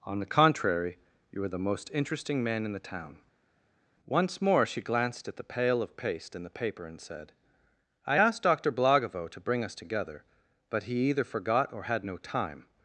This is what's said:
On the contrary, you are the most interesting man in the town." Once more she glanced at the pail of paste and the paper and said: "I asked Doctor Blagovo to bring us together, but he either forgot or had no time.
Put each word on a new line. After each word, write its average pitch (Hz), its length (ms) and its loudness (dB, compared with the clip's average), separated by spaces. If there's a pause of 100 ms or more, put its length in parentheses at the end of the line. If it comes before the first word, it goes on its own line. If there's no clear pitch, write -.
On 101 160 -4
the 101 60 -2
contrary, 95 720 4 (340)
you 98 120 -4
are 98 40 0
the 90 120 -2
most 98 340 -2
interesting 143 500 -2
man 110 220 0
in 104 60 -4
the 98 80 -6
town." 80 400 -10 (880)
Once 175 340 0
more 190 240 6
she - 160 -4
glanced 120 480 -2
at - 80 -10
the - 60 -12
pail 123 400 0
of - 140 -8
paste 87 380 -6
and 87 100 -8
the 87 60 -12
paper 95 360 -6
and 80 140 -14
said: 76 320 -12 (720)
"I 143 100 2
asked 214 280 4
Doctor 160 280 4
Blagovo 120 580 2
to - 120 -12
bring 120 240 0
us 98 100 -8
together, 85 500 -6 (460)
but 104 140 -2
he 123 260 2
either 139 140 2
forgot 113 480 0
or 101 120 -8
had 110 200 -2
no 95 140 -6
time. 80 480 -4 (180)